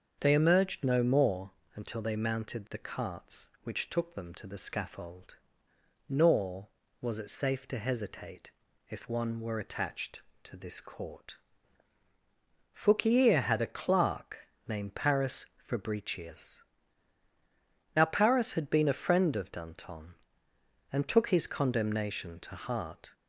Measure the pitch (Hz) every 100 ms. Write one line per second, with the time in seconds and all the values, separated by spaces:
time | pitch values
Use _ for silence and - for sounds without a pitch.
0 | _ _ 143 147 160 180 190 - 127 123
1 | 123 135 127 92 95 _ _ - 104 117
2 | 110 107 113 113 107 117 101 - - -
3 | 110 87 _ - - _ - - - -
4 | - - 87 87 98 98 - 107 92 -
5 | 87 90 - - _ _ _ _ _ _
6 | - 139 170 123 95 92 101 _ _ _
7 | 120 107 104 - 135 135 - 117 110 123
8 | 104 - 90 90 - _ _ _ _ 110
9 | - 117 117 113 113 113 101 - 87 -
10 | - - - _ - 92 92 - - -
11 | 87 78 - - _ _ _ _ _ _
12 | _ _ _ _ _ _ _ - - 208
13 | 220 247 254 156 117 110 113 - - 185
14 | 123 - - - - _ - 104 101 -
15 | 147 139 135 - - _ - 117 110 107
16 | - - 82 82 - - _ _ _ _
17 | _ _ _ _ _ _ _ _ _ -
18 | 160 - 214 262 226 - 143 156 151 -
19 | - 175 180 113 90 87 82 82 - 80
20 | 85 90 _ _ _ _ _ _ _ 139
21 | 143 226 214 175 - - 135 117 107 107
22 | 104 - 87 82 - 101 - 117 82 80
23 | - _